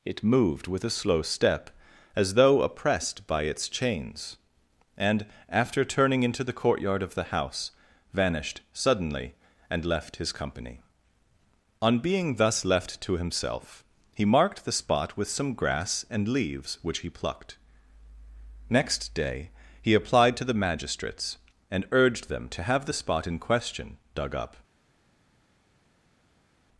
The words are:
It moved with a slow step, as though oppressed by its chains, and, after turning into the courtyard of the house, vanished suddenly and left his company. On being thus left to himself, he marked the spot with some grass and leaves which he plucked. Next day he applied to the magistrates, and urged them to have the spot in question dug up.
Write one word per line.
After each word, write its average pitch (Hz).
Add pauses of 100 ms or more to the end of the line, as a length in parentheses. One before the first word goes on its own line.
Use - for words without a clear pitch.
It -
moved 104
with 92
a 113
slow 87
step, 85 (460)
as 95
though 131
oppressed -
by 78
its -
chains, 85 (600)
and, 104 (240)
after 120
turning 135
into 120
the 123
courtyard 98
of 87
the 87
house, - (420)
vanished 87 (120)
suddenly 80 (340)
and 85
left 82
his 82
company. 62 (1000)
On 117
being 170
thus 110
left 92
to 92
himself, 78 (300)
he 107
marked 143
the 117
spot -
with 101
some 143
grass 78
and 104
leaves 87
which 82
he 87
plucked. - (1120)
Next -
day 71 (300)
he 110
applied 120
to 127
the 123
magistrates, 82 (340)
and 95
urged 127
them 60
to -
have 135
the 151
spot 82
in 85
question - (160)
dug 71
up. 62 (2250)